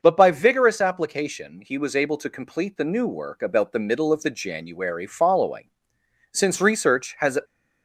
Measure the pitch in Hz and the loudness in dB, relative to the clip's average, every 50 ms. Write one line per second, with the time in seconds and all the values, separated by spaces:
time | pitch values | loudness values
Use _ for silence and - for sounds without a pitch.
0 | - 165 165 196 190 185 165 139 175 240 254 262 254 226 214 - 202 185 185 180 | 4 4 6 8 6 6 6 4 2 2 2 4 2 2 2 2 -2 -2 0 -2
1 | 165 - - 139 151 143 - - 78 71 80 92 101 _ 135 139 147 135 117 139 | -6 -6 -4 -6 -6 -6 -8 -12 -16 -16 -18 -20 -10 _ -4 -4 -4 -2 0 0
2 | 143 147 156 147 - 147 - - 127 - - 160 180 202 _ - 147 156 190 240 | 0 0 -4 -6 -6 -10 -8 -8 -14 -8 -6 -6 -6 -6 _ -4 -4 -2 -2 -2
3 | 247 190 101 78 71 71 76 _ 117 101 90 110 101 - - 113 104 104 117 135 | -2 -2 -4 -6 -10 -10 -8 _ -6 0 2 0 0 2 -2 -4 -2 -2 -2 0
4 | 156 156 156 151 - 151 120 - - 98 82 78 82 85 85 87 95 90 85 85 | 2 0 0 0 0 -6 -6 -4 -8 -8 -8 -8 -10 -12 -8 -6 -4 -4 -4 -6
5 | 90 - - - 165 180 190 175 117 78 64 53 _ _ _ _ _ _ _ _ | -8 -12 -2 0 2 2 4 2 0 -2 -4 -10 _ _ _ _ _ _ _ _
6 | _ _ _ _ _ _ _ - 196 190 170 - 180 214 220 214 - 151 123 131 | _ _ _ _ _ _ _ 0 0 0 0 2 2 2 2 2 2 2 2 2
7 | - - - - 151 143 127 143 - _ _ _ _ _ _ _ | -2 -10 -8 -2 -2 -2 -2 -4 -8 _ _ _ _ _ _ _